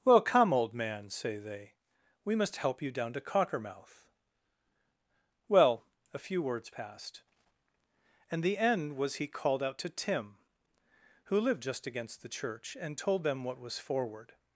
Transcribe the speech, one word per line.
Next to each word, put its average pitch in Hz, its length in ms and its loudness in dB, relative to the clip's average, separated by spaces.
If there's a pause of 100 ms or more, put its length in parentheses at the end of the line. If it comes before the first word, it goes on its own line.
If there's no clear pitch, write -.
"'Well, 247 180 10
come, 226 300 6
old 117 220 2
man,' 107 380 -6
say 107 260 -4
they, 104 360 -12 (520)
'we 214 100 0
must 214 220 0
help - 240 -2
you 143 100 -4
down 120 220 -4
to 139 80 -6
Cockermouth.' 110 880 -4 (1400)
"Well, 147 380 6 (280)
a - 40 -10
few 185 240 -4
words 123 280 -4
passed; - 540 -14 (1080)
and 165 140 -4
the 196 140 0
end 190 380 2
was 139 200 -2
he 147 100 -4
called 135 360 0
out 135 180 -4
to 175 100 -6
Tim, 110 480 -4 (840)
who 196 160 0
lived 220 220 -2
just 131 240 -6
against 117 360 -8
the 117 60 -8
church; - 520 -8
and 151 180 -8
told 196 260 0
them 135 200 -2
what 127 160 -6
was 123 200 -10
forward. 117 560 -4 (200)